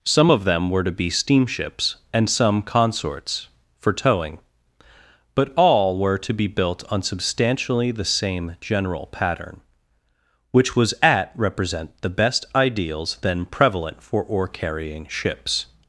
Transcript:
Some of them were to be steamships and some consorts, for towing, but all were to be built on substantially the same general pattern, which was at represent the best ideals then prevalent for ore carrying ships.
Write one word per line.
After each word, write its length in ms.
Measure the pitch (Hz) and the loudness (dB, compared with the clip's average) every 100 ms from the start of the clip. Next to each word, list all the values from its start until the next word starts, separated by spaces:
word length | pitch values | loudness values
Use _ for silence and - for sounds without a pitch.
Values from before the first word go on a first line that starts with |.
Some 280 | - - 165 | 2 4 6
of 140 | 131 | 6
them 260 | 95 85 90 | 4 2 2
were 140 | 95 | 0
to 80 | 92 | 0
be 180 | 85 87 | -2 -2
steamships 840 | - - 139 123 - 76 - - - _ | -2 2 2 2 -4 -8 -4 -6 -6 _
and 180 | 117 107 | 0 0
some 320 | - 113 104 | 2 2 2
consorts, 840 | 101 120 113 110 78 69 - - - _ _ _ | 0 0 0 0 -6 -8 -8 -10 -10 _ _ _
for 120 | - | -2
towing, 480 | 92 139 98 78 78 _ _ _ _ - - - _ _ | 2 2 2 -2 -10 _ _ _ _ -20 -20 -20 _ _
but 180 | - 135 - | 0 0 4
all 420 | 180 120 95 92 | 4 6 2 2
were 200 | 98 98 | 0 0
to 160 | - | -2
be 140 | 110 104 | -2 -2
built 360 | 101 90 90 - | 0 -2 -2 -4
on 120 | 104 | -4
substantially 920 | - 92 - - 117 127 - 120 120 | -4 -6 -6 0 0 0 -2 -2 -2
the 120 | 113 | -4
same 520 | 92 - 101 90 85 85 | -4 -2 -2 -4 -6 -10
general 460 | - 104 95 82 - | -4 -2 -2 -4 -8
pattern, 540 | - 92 82 80 - _ _ _ _ _ _ _ _ _ | -2 -2 -2 -10 -18 _ _ _ _ _ _ _ _ _
which 240 | 127 127 120 | 4 4 2
was 180 | 117 - | 0 4
at 300 | 160 117 - - | 4 4 -2 -2
represent 640 | 104 - 92 85 80 _ | -2 -2 -4 -6 -10 _
the 80 | 95 | -6
best 360 | 92 113 - - 135 | 0 0 0 -2 0
ideals 640 | 131 107 82 78 82 - | 0 0 -4 -4 -8 -4
then 240 | 98 87 87 | -2 -2 -6
prevalent 560 | - 135 95 80 - | 2 2 2 -6 -10
for 220 | - 107 | -4 -4
ore 240 | - 101 92 | -2 -2 -4
carrying 580 | - 82 78 78 76 76 | -4 -6 -4 -6 -10 -10
ships. 600 | - 98 - - - - _ | -4 -4 -4 -6 -6 -6 _